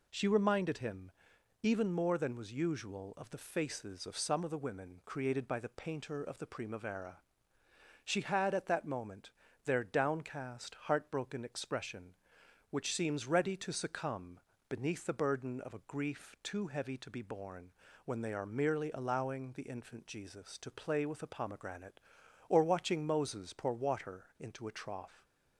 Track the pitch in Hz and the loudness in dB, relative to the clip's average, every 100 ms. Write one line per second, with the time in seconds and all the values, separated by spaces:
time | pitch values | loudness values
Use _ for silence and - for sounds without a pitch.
0 | _ - 202 208 202 202 175 147 123 95 | _ 2 6 8 8 6 4 0 -2 -4
1 | 92 _ - _ _ _ 214 226 208 175 | -12 _ -20 _ _ _ 4 6 4 4
2 | 170 175 139 120 104 123 170 143 110 98 | 4 4 2 0 -4 0 2 2 -4 -6
3 | 98 - 131 131 - 175 151 - 107 92 | -8 -10 -12 -12 -4 -2 -2 -4 -8 -8
4 | - - - 151 170 151 135 95 92 92 | -8 -4 2 2 2 -2 -4 -4 -10 -14
5 | - 143 135 131 123 120 113 - 165 156 | -8 0 2 2 0 -2 -2 -8 -6 -6
6 | - 147 - 135 151 - 110 110 107 98 | -6 -6 -6 -8 -8 -6 -6 -4 -4 -4
7 | 92 87 _ _ _ _ _ - - - | -6 -12 _ _ _ _ _ -20 -20 -16
8 | - 202 - 196 190 190 - 170 - 131 | -2 -2 2 4 4 2 2 0 2 -4
9 | 107 98 - _ - _ - 127 107 147 | -4 -10 -16 _ -20 _ 2 2 4 4
10 | 139 160 - 147 127 120 - - - 151 | 4 2 -4 -8 -8 -8 -12 -10 4 4
11 | - 143 123 131 120 - - 123 - 98 | 4 -2 -2 -6 -6 -8 -2 -2 -2 -8
12 | 90 92 _ - - - _ 143 - - | -14 _ _ -20 -20 -20 _ -2 0 2
13 | 165 147 120 170 185 190 - - 175 - | 2 2 4 4 4 -2 -4 -2 -4 -2
14 | 160 104 90 90 _ _ _ 117 139 175 | -2 -2 -6 -14 _ _ _ -2 0 0
15 | - 143 143 135 127 123 127 110 - 139 | -2 2 2 2 0 -4 -6 -12 -6 -2
16 | 147 139 - - - 208 185 143 135 131 | -2 -4 -14 -12 -4 -2 -2 -2 -2 -6
17 | - 120 101 101 98 92 90 _ - - | -6 -8 -6 -6 -6 -8 -12 _ -20 -12
18 | - 117 113 104 98 117 147 156 151 - | -4 -2 0 -2 -2 2 2 2 -2 -2
19 | 123 127 131 135 131 127 - 120 - 120 | 0 2 0 -4 -6 -8 -8 -8 -8 -14
20 | - 110 95 101 95 - 131 - - 151 | -10 -10 -10 -12 -14 -12 -12 -8 0 2
21 | 147 156 147 - 113 101 98 90 95 - | 2 -4 -8 -4 -4 -4 -8 -8 -12 -18
22 | - - - - - 170 160 180 - 170 | -20 -20 -20 -20 6 6 8 4 4 0
23 | 151 156 139 107 90 - 135 117 135 123 | 2 2 2 -4 -10 -2 -2 0 0 0
24 | - 92 - _ 120 - 113 - - 98 | -4 -10 -16 _ -12 -8 -8 -6 -6 -6
25 | 90 - _ _ _ | -8 -18 _ _ _